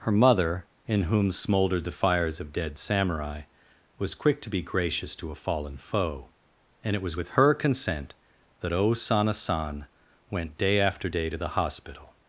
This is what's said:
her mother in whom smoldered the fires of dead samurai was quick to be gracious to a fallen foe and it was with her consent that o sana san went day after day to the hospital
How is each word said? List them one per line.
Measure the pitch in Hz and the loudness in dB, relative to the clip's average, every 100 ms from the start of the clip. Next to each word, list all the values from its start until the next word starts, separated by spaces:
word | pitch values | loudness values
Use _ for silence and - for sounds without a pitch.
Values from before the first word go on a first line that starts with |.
her | - | 2
mother | 104 127 104 82 87 - _ - | 6 6 6 2 -2 -8 _ -2
in | 107 | 0
whom | 85 107 98 | 4 2 2
smoldered | 90 - 98 95 90 | 0 0 2 2 0
the | 85 | -4
fires | - 95 90 82 80 | 0 2 2 0 -4
of | 73 | -6
dead | 87 80 73 | -4 -6 -6
samurai | - 101 95 80 73 76 76 _ _ _ _ _ | -2 0 0 -2 -4 -8 -12 _ _ _ _ _
was | 98 | -6
quick | - 151 147 | 2 2 2
to | 110 | -2
be | 95 | -4
gracious | 80 92 87 - - - | -2 -2 0 -2 -6 -8
to | 80 | -8
a | |
fallen | 73 - 80 73 69 | -6 -4 -4 -4 -10
foe | - 107 87 69 - _ _ _ _ _ | -4 0 0 -4 -14 _ _ _ _ _
and | 110 | -4
it | 101 | -2
was | 92 | -2
with | 90 82 | -4 -2
her | - 143 | 4 4
consent | 147 151 127 - 78 71 - _ _ _ _ | 4 0 0 -2 -4 -6 -16 _ _ _ _
that | 87 | -2
o | 87 104 | 2 2
sana | 117 - 107 107 | 2 2 2 2
san | 104 - 82 76 73 73 _ _ _ _ | 0 -2 -2 -2 -8 -12 _ _ _ _
went | 92 82 76 | -4 -4 -2
day | 98 101 | 2 4
after | 98 - 92 | 2 0 -4
day | 85 80 | -2 -2
to | 82 | -4
the | 82 | -2
hospital | - 80 - - 71 - _ | 0 -2 -4 -14 -18 -20 _